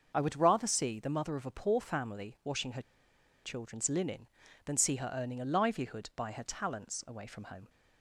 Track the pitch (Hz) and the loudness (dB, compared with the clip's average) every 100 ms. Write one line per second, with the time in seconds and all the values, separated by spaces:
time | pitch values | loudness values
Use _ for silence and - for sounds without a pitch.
0 | _ - 147 139 165 220 233 - 131 110 | _ 0 0 8 8 8 4 2 2 0
1 | 139 151 151 143 127 - 202 226 - 156 | -2 -2 0 -2 -4 -2 2 2 2 -2
2 | 117 101 101 - 147 139 127 120 - _ | -2 -6 -8 -8 -4 -2 -2 -6 -10 _
3 | _ _ _ _ - 123 113 113 - 156 | _ _ _ _ -8 -8 -8 -2 0 2
4 | 175 110 110 _ - - - 139 - 131 | 0 -4 -12 _ -20 -12 -2 2 2 2
5 | 127 131 123 123 127 175 220 220 127 - | -2 -4 -4 -4 0 4 2 0 -4 -6
6 | - - 113 107 120 - 196 113 98 - | -10 -6 -6 -6 -8 -4 -4 -4 -6 -10
7 | - 113 98 - 104 98 101 _ _ _ | -8 -12 -10 -12 -12 -12 -16 _ _ _